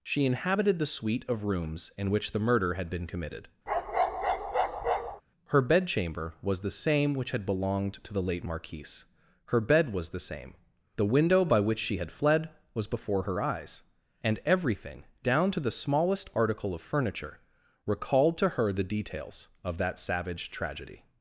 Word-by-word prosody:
She 145 -1 +1
inhabited 185 +9 +2
the 155 - +1
suite 120 -5 -1
of 115 -4 -2
rooms 85 -5 -2
in 100 0 -2
which 105 +1 +1
the 110 - -1
murder 105 -5 +3
had 90 -1 -5
been 90 0 -5
committed; 85 -3 -8 2.0
her 140 -1 +5
bedchamber 90 - +1
was 100 -2 -1
the 100 0 -3
same 145 +7 +3
which 130 -2 -3
had 100 - -3
belonged 100 0 -2
to - - -12
the 100 -2 0
late 90 -1 -3
marquise; 80 -3 -7 0.4
her 120 - +3
bed 150 +5 +5
was 90 -5 -3
the 90 - -7
same; 70 -7 -5 0.4
the 105 - +3
window 165 - +6
by 110 - +6
which 110 +2 +1
she 110 -2 0
had 85 -3 -6
fled 155 +2 +3 0.2
was 110 -3 -2
before 100 -2 -2
her - - -2
eyes; - - -3 0.4
and 110 -1 +1
everything, 155 - 0 0.2
down 155 +10 +4
to 185 -2 -2
the 120 - 0
smallest 165 - +1
article 110 -4 0
of 80 - -9
furniture, 125 - -3 0.5
recalled 135 +9 +3
to 195 +1 +3
her 115 -9 +1
the 100 0 -1
details 105 0 -6 0.2
of 90 -2 -4
that - - -1
savage 90 -1 -3
tragedy. - - -8
105 Hz, 165 wpm, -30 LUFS, 90-145 Hz, 2.0 s, window